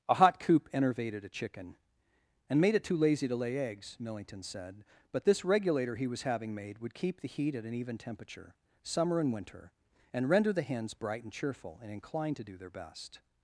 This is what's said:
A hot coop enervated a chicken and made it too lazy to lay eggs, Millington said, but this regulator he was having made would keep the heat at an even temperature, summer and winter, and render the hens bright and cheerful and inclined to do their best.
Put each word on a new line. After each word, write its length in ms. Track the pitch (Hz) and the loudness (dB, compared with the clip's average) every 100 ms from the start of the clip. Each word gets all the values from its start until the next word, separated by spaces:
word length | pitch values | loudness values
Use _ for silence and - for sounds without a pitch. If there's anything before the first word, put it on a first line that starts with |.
| - | 2
A 60 | |
hot 240 | 123 185 - | 8 8 8
coop 280 | - 160 - | 6 6 6
enervated 500 | 139 135 120 113 104 | 0 0 0 -4 -6
a 60 | 98 | -10
chicken 480 | - 110 - 90 - _ _ _ _ _ _ _ | -8 -8 -8 -14 -16 _ _ _ _ _ _ _
and 120 | 139 | 4
made 140 | 190 | 6
it 80 | 220 | 4
too 140 | - 170 | 0 2
lazy 300 | 156 147 131 | 4 4 0
to 80 | |
lay 220 | 120 120 135 | -2 -2 -2
eggs, 400 | 127 104 - - | -4 -6 -14 -10
Millington 440 | 113 107 98 101 | -8 -8 -10 -12
said, 400 | 92 104 90 101 - - _ | -12 -10 -12 -14 -20 -20 _
but 140 | 135 | 2
this 200 | - 196 | 4 4
regulator 500 | 180 208 190 147 123 | 4 2 4 0 0
he 120 | 113 131 | -2 -4
was 160 | 120 | -2
having 300 | 135 117 110 | -2 -2 -4
made 260 | 104 101 104 | -6 -8 -10
would 140 | 117 | -10
keep 280 | - 185 175 | -4 -4 -4
the 60 | - | -10
heat 280 | - 147 | -4 -4
at 100 | 135 | -4
an 80 | 110 | -6
even 240 | 120 123 113 | -6 -6 -8
temperature, 580 | - 107 110 - 87 _ _ _ | -10 -12 -14 -16 -18 _ _ _
summer 360 | - 165 170 170 | -4 0 2 2
and 120 | 147 | 2
winter, 400 | 110 - 87 85 _ _ _ _ | -2 -8 -14 -18 _ _ _ _
and 180 | 127 131 | -4 4
render 220 | 190 214 | 4 4
the 120 | 185 | 0
hens 300 | 123 123 110 | -2 -4 -4
bright 300 | - 107 113 | -6 -6 -4
and 80 | 113 | -8
cheerful 460 | - 147 127 92 82 | -6 -4 -4 -12 -12
and 100 | 110 | -12
inclined 460 | 104 - 160 156 139 | -12 -6 -4 -4 -4
to 60 | |
do 140 | 107 92 | -8 -12
their 140 | 92 | -12
best. 480 | 95 82 - - - _ _ | -12 -14 -16 -18 -20 _ _